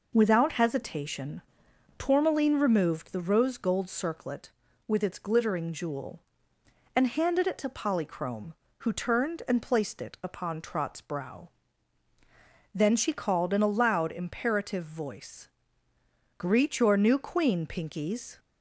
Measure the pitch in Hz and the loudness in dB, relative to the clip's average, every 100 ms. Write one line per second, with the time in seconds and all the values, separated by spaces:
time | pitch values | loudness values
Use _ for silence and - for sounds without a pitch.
0 | _ 226 208 220 302 - 233 262 - 151 | _ 4 6 6 4 2 0 0 -4 -8
1 | 147 - 135 165 _ _ _ _ _ _ | -8 -8 -8 -10 _ _ _ _ _ _
2 | - 277 311 302 302 294 285 220 175 160 | 2 4 4 4 2 4 4 4 4 0
3 | - 185 175 208 262 247 185 185 180 - | -4 -6 2 2 2 0 0 0 -2 -4
4 | 180 160 135 139 - _ _ _ - 214 | -6 -6 -10 -10 -12 _ _ _ -2 0
5 | 202 - 196 233 226 180 165 156 170 139 | 0 -4 0 0 2 -2 -4 -6 -6 -6
6 | - - _ _ _ _ _ _ _ - | -8 -14 _ _ _ _ _ _ _ 0
7 | 254 302 339 349 370 - 262 - 208 185 | 0 0 0 0 -2 -4 -8 -4 -2 -2
8 | 147 - 135 113 165 - _ _ 233 - | -4 -6 -6 -6 -10 -16 _ _ -4 -4
9 | - 233 294 339 - 247 - 240 208 - | 0 0 0 -6 0 -2 2 0 0 -6
10 | 117 - 180 - 175 160 - 165 139 - | -12 -10 -12 -6 -6 -6 -6 -4 -4 -8
11 | _ 143 131 - 175 _ _ _ _ _ | _ -8 -8 -16 -20 _ _ _ _ _
12 | _ _ _ _ _ _ _ 185 208 226 | _ _ _ _ _ _ _ 2 4 4
13 | - - - 180 180 202 214 208 233 185 | 0 -2 -2 0 2 2 2 2 2 2
14 | 160 - 180 - 247 208 202 190 160 156 | -2 -4 -8 -4 -2 -2 -2 -8 -8 -8
15 | 143 104 - - - _ _ _ _ _ | -8 -10 -16 -20 -20 _ _ _ _ _
16 | _ _ _ _ 175 226 294 - 226 202 | _ _ _ _ 2 4 4 4 4 6
17 | 214 277 - 349 302 180 160 - 160 165 | 4 4 0 0 2 2 -2 -6 -6 -4
18 | 151 240 - - _ _ | -4 -4 -8 -20 _ _